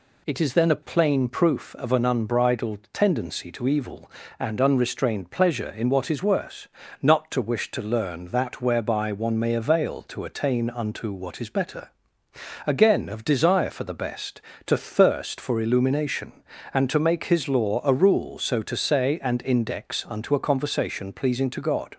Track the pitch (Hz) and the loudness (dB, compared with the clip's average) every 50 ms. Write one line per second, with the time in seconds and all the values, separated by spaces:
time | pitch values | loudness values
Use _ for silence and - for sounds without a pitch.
0 | _ _ _ _ _ - 135 - 165 135 - 175 165 170 151 - _ - - 170 | _ _ _ _ _ -6 -2 0 0 2 4 4 4 4 2 0 _ -2 2 2
1 | 165 151 143 135 127 123 - - 175 170 139 123 - - - - 139 117 131 123 | 4 4 4 2 2 0 2 2 4 4 4 0 -4 -12 -10 -8 0 2 2 4
2 | 120 123 123 117 110 104 120 123 123 123 123 117 120 110 104 101 _ _ - - | 4 2 2 2 0 0 2 2 4 4 2 0 -2 -6 -6 -8 _ _ 0 2
3 | 208 202 165 147 - 92 - - - 90 - - 123 131 147 147 123 - 71 - | 2 4 4 0 -2 -4 -8 -10 -10 -12 -8 -2 0 0 0 0 -2 -4 -10 -12
4 | - - - - - - - _ 135 110 110 107 131 143 139 127 123 - - - | -16 -20 -20 -20 -20 -20 -8 _ -6 -4 0 2 4 4 4 4 2 0 0 0
5 | 135 120 110 101 90 _ - - 185 180 147 113 87 71 92 110 117 123 135 135 | 0 0 0 -2 -6 _ 0 2 2 2 2 0 -6 -8 -4 -2 0 2 2 2
6 | - - 156 127 160 208 196 - - - - - - _ _ - - - - _ | 0 0 -4 -2 0 0 0 0 -2 -8 -16 -18 -20 _ _ -20 -20 -20 -12 _
7 | - 139 160 - - _ - 139 104 107 120 113 - - - - 104 107 117 117 | 4 4 4 4 2 _ -2 -2 0 0 -2 -2 -4 -6 -6 -6 -2 0 0 0
8 | 101 90 87 85 90 87 107 123 131 123 - - 123 123 120 117 110 117 110 107 | 0 -2 -6 -8 -8 -2 -2 -2 -2 -2 -6 -2 0 2 2 2 2 0 0 0
9 | 107 107 101 101 110 113 113 110 117 117 117 117 113 127 160 170 147 95 73 64 | 0 -2 -2 -2 -2 0 0 0 0 0 0 0 2 2 2 2 2 -2 -4 -8
10 | - - - - 90 87 _ - - 139 127 120 117 117 - 120 110 107 104 - | -10 -10 -8 -6 -6 -6 _ -2 -2 0 0 0 0 -2 -2 -2 -4 -4 -4 -4
11 | - 107 98 92 92 90 - - 120 - _ 202 180 - - 165 - - _ _ | -6 -6 -6 -6 -8 -10 -6 -8 -10 -4 _ -4 -4 -4 -8 -14 -14 -14 _ _
12 | _ _ _ _ _ _ _ - - - - - - - 139 131 208 226 196 123 | _ _ _ _ _ _ _ -18 -16 -16 -14 -6 -4 -4 4 6 6 6 6 2
13 | - 87 104 110 110 - 147 120 143 170 190 185 127 - - - - 80 85 - | 0 -4 -8 -6 0 0 2 4 4 4 4 2 0 -2 -4 -8 -8 -8 -6 -6
14 | - 78 - - - - _ - _ - - - - - 151 127 - - - - | -6 -6 -6 -8 -12 -12 _ -16 _ -20 -20 -18 -2 0 0 0 0 -2 4 6
15 | 196 151 95 69 69 - - - - - 120 113 113 113 120 123 127 131 135 147 | 6 6 6 0 -6 -10 -12 -10 -4 -2 -2 0 2 2 2 2 2 2 0 0
16 | 151 135 - - - - - - _ _ - - - - - 135 135 127 - 151 | -2 -4 -4 -6 -8 -10 -16 -20 _ _ -20 -20 -18 -4 0 0 0 2 2 2
17 | 156 165 175 170 - - 175 165 - - 135 123 110 101 104 113 - 147 131 135 | 4 2 2 0 2 0 0 0 2 0 0 2 2 2 0 0 2 2 2 6
18 | 175 202 180 120 76 69 71 - - - - 113 107 - 117 110 - - 151 135 | 6 4 4 2 0 -4 -10 -8 -4 -2 -2 -2 -2 -4 -6 -4 0 0 2 2
19 | 127 135 151 - - 127 123 123 - 135 127 123 113 101 87 98 - _ - - | 2 2 0 0 -2 -2 -2 -2 0 0 0 0 0 -2 -6 -8 -8 _ -10 -10
20 | - - 110 104 110 - 143 135 - - 139 131 143 139 - - 117 90 - - | -8 -8 -8 -8 -2 -2 -2 0 2 0 0 0 0 -2 -2 -2 -2 -2 -4 -6
21 | 98 98 95 - - 131 123 120 135 131 - 156 139 156 143 98 - - - | -8 -10 -8 -2 -2 -2 0 0 -2 -2 -2 -4 -2 -2 -2 -2 -4 -6 -14